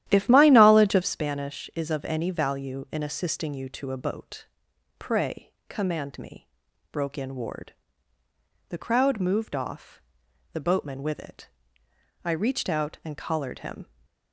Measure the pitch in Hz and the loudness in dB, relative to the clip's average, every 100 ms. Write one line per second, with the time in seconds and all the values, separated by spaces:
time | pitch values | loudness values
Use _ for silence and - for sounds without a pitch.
0 | _ 196 - 262 302 254 214 214 208 190 | _ 2 6 8 10 10 10 8 6 4
1 | - - 147 143 139 - - - 156 151 | 0 -6 -6 -4 -6 -8 -10 -8 -4 -4
2 | - 156 175 170 139 139 135 135 135 156 | -2 -2 -2 -2 -2 -2 -6 -8 -6 -6
3 | 147 - 170 - 151 139 135 - 131 131 | -6 -4 -6 -4 -6 -6 -8 -8 -8 -6
4 | 135 - - - - _ _ _ _ _ | -6 -8 -12 -20 -20 _ _ _ _ _
5 | - 220 143 - - _ _ - 190 165 | -4 -2 -2 -6 -16 _ _ -4 -4 -4
6 | 139 - - - _ _ _ _ _ 151 | -6 -10 -14 -16 _ _ _ _ _ -6
7 | 139 139 131 135 117 - - _ _ _ | -4 -6 -8 -6 -8 -8 -14 _ _ _
8 | _ _ _ _ _ _ _ 170 - 240 | _ _ _ _ _ _ _ -12 -2 2
9 | 269 214 180 208 220 139 123 - - - | 2 0 0 -2 -2 -6 -6 -10 -16 -20
10 | _ _ _ _ _ 160 143 147 143 131 | _ _ _ _ _ -4 0 0 -2 -6
11 | 143 151 - - - _ _ _ _ _ | -6 -6 -10 -20 -20 _ _ _ _ _
12 | _ _ 175 160 226 262 - 156 151 - | _ _ -6 -2 -2 -2 -2 -2 -2 -6
13 | 165 147 - 160 131 - - - 175 _ | -10 -10 -4 -4 -4 -8 -10 -12 -16 _
14 | _ _ _ | _ _ _